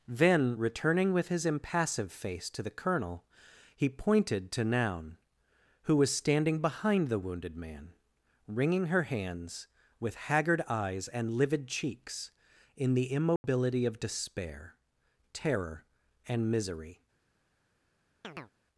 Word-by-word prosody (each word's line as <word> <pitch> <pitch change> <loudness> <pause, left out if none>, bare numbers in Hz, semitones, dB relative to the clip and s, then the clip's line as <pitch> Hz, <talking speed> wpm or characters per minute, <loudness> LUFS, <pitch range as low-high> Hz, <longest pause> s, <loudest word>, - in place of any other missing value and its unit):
Then, 135 -1 +5
returning 160 +11 +2
with 175 -1 +2
his 175 -2 -1
impassive 150 - 0
face 90 -1 -7
to - - -7
the - - -6
colonel, 90 - -2 0.5
he 140 - +1
pointed 130 - +1
to 115 - 0
Noun, 95 -9 -1 0.6
who 155 - +4
was 140 -1 +5
standing 155 +2 +3
behind 170 +2 +2
the 110 -3 0
wounded 90 -2 -8
man, 80 -1 -13 0.6
wringing 155 - +1
her 180 +1 +3
hands, 90 -8 -6 0.3
with - - -4
haggard 165 +3 +3
eyes 95 -4 -3
and 115 -1 -3
livid 140 +2 +1
cheeks, 130 - -5 0.4
in 130 -2 +1
the 125 +1 +1
immobility 130 -5 +1
of 115 -1 -2
despair, - - -6 0.6
terror 80 -4 -2 0.4
and 115 -2 -1
misery. 90 -7 -3
125 Hz, 120 wpm, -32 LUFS, 95-160 Hz, 0.6 s, Then